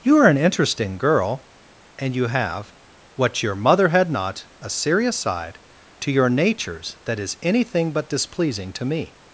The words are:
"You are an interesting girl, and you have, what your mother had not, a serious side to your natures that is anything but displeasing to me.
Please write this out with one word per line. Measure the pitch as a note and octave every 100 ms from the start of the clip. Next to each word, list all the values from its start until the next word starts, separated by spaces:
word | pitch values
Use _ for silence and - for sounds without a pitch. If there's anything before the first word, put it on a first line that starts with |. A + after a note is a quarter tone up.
"You | B3 D4+
are | A#3+
an | C#3
interesting | E3 - D3 - G2+ F#2
girl, | C3+ D3 F#2+ C3 - - - - - -
and | C3+
you | B2+ A#2+
have, | B2+ G2+ F2+ G#2 - - - -
what | - B2 -
your | A2+
mother | G2 A#2 F3+ F#3
had | F3+ F3+
not, | B2 F#2+ - - -
a | A#2
serious | - D3 F3+ B3
side | - A2 F2 E2 - - - - -
to | -
your | C3+ B2+
natures | B2 F#3+ A3 - D#2+ - -
that | - A2
is | G2 -
anything | E3 A#3 A#3 E3+ E3
but | D3+ D3
displeasing | C#3+ - - E3 G#2 F#2
to | -
me. | B2+ D#3+ G2+ - -